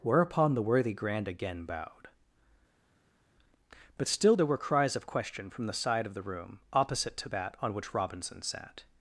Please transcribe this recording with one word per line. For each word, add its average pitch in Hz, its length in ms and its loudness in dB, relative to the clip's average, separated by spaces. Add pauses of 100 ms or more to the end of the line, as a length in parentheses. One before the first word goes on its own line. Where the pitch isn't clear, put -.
Whereupon 156 520 4
the 117 80 2
worthy 117 300 4
Grand 104 340 -2
again 90 380 -6
bowed. 82 420 -8 (1900)
But 139 120 -2
still 220 280 6
there 180 120 6
were 143 100 2
cries 143 400 2
of - 100 -6
question 104 440 -6
from 113 160 -6
the 104 80 -4
side 113 320 0
of 101 80 -8
the 98 80 -6
room 98 380 -10 (120)
opposite 135 460 0
to - 100 -10
that 98 320 -6
on 110 140 -2
which 101 180 -6
Robinson 92 480 -4
sat. - 440 -10 (160)